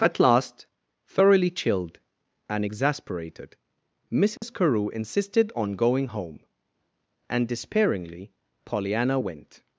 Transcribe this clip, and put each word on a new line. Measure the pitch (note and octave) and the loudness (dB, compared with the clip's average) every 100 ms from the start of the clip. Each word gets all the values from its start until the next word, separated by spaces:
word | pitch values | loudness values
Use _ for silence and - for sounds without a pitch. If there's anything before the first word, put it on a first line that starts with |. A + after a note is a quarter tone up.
At | - - | 0 4
last, | C#3 A#2+ - - - _ _ _ _ | 4 4 2 -18 -20 _ _ _ _
thoroughly | - G3 G3 F3+ | 2 6 6 2
chilled | F3 - G2 F2 - _ _ _ _ - | 0 0 0 -2 -10 _ _ _ _ -6
and | G#2+ | -4
exasperated, | G#2 G#2 C#3 C#3 - F2+ E2 - C#2 _ _ _ _ _ _ | -4 0 -2 -2 -8 -8 -8 -12 -18 _ _ _ _ _ _
Missus | B2 G#3 - - | 0 0 -2 -14
Carew | - E3+ A2 G#2 | -2 0 2 -2
insisted | A2+ A2 - G3+ A3+ G#3+ A#2+ | -6 -4 -4 0 0 0 -2
on | G2+ | -4
going | G2 A#2 C3 | 0 2 2
home; | C3+ A2+ F2 D2+ _ _ _ _ _ _ _ _ _ | -2 -6 -8 -12 _ _ _ _ _ _ _ _ _
and | A#2+ A#2 | -2 -2
despairingly | A#2+ - G#3+ G#3 G2 E2+ E2+ G2+ _ _ _ | -4 -2 0 0 0 -6 -12 -16 _ _ _
Pollyanna | - G#2+ G2 A2 B2 C3+ | -6 -4 0 0 0 0
went. | G#2 D#2 - - _ | -4 -10 -18 -20 _